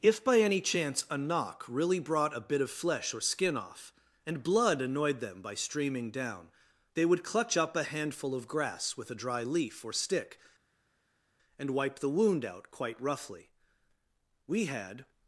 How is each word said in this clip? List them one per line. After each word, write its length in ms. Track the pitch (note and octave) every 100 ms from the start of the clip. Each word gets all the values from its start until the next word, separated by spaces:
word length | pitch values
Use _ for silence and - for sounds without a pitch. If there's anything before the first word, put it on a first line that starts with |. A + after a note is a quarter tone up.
If 220 | G#3 A3
by 160 | C4 A#3+
any 220 | G#3 F#3+
chance 440 | - F3+ D3 C3+ -
a 60 | C#3+
knock 460 | C#3+ E3+ G#2 - -
really 320 | B2 E3+ F#3
brought 360 | D3 D#3 D3+
a 60 | B2+
bit 200 | G#2 C#3+
of 100 | C3+
flesh 420 | - E3+ D3 -
or 80 | A2+
skin 340 | - - F#3
off, 380 | C3 F2+ - - _ _ _
and 180 | - D#3+
blood 380 | A#2+ G#3 A#3 D3
annoyed 380 | C3 C#3 D3 C3
them 220 | A#2 F#2
by 100 | G2+
streaming 560 | G2+ - D3 C#3+ C3 A#2
down, 400 | B2+ B2+ F#2+ E2 _ _ _ _
they 100 | -
would 180 | E3+ F3+
clutch 320 | - A3 A3+
up 200 | E3+ D#3+
a 80 | E3
handful 500 | C#3+ D3+ D3+ - C#3
of 140 | C3 A#2
grass 500 | D3+ C3+ F2 - -
with 140 | G#2+
a 40 |
dry 280 | A2 B2 A#2+
leaf 420 | A#2+ E3+ A#2+ -
or 80 | A2+
stick, 460 | - - F3+ - - - _ _ _ _ _ _ _ _ _ _ -
and 120 | C#3
wipe 300 | C3+ C3+ -
the 100 | C#3
wound 340 | D#3+ A3 E3+
out 260 | A2+ F2+ -
quite 300 | - A#2+ A2+
roughly. 500 | B2 A2+ - F2+ - _ _ _ _ _ _ _ _ _ -
We 200 | G3+ F#3
had 400 | C3 F#2+ A#2 - _